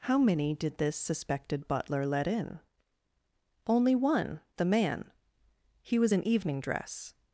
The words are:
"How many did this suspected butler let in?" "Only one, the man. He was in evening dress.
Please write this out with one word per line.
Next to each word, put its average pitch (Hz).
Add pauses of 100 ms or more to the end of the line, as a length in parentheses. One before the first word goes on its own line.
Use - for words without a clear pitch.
"How 254
many 156
did 151
this 151
suspected -
butler 139
let 143
in?" 185 (1080)
"Only 240
one, 254 (160)
the 175
man. 190 (720)
He 233
was 226
in 190
evening 190
dress. - (180)